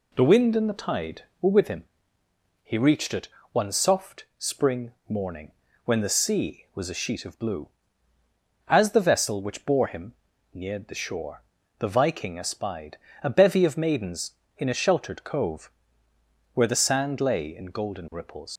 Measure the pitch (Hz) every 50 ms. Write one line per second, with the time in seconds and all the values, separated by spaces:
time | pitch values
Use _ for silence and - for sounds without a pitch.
0 | _ _ _ - 127 139 196 240 247 233 220 220 220 214 202 - - - 147 95
1 | 82 80 78 - - _ _ _ - 190 196 208 - - 101 85 - _ _ _
2 | _ _ _ _ _ _ _ _ _ _ _ _ _ _ 117 110 123 147 151 -
3 | - - - 95 - - _ - _ _ _ 120 107 101 - - - - 190 185
4 | - - - - - _ _ _ - - - - 147 135 127 123 123 117 _ _
5 | _ - 107 104 95 90 85 78 76 73 _ _ _ _ _ _ _ - 117 113
6 | 104 95 - - - - 214 190 113 78 - - _ _ _ 98 92 90 87 -
7 | - - 117 - - - - _ 120 113 101 78 - - _ _ _ _ _ _
8 | _ _ _ _ _ _ _ _ _ _ _ _ _ - 156 180 214 208 - 226
9 | 180 170 - - - - 107 101 98 104 - - _ - 139 135 117 - - 85
10 | 87 110 - _ _ _ _ _ _ _ _ 90 90 95 104 101 104 - 98 -
11 | - - 101 85 78 73 82 - _ _ _ _ _ _ _ _ - 104 95 120
12 | 139 165 156 - - 95 85 85 90 - - _ 113 101 87 80 78 78 - _
13 | _ - - - - 143 120 - 196 190 - 190 180 160 - 160 156 165 151 127
14 | 104 90 85 80 - - _ _ _ _ _ - 147 127 123 - - - 180 147
15 | - - - - _ - - 143 117 85 80 78 - - _ _ _ _ _ _
16 | _ _ _ _ _ _ _ _ _ _ _ 127 120 110 135 - - - 135 135
17 | 139 143 139 127 135 131 117 87 76 78 82 90 92 90 - 110 107 104 98 92
18 | 85 80 - 85 82 - - 76 78 - -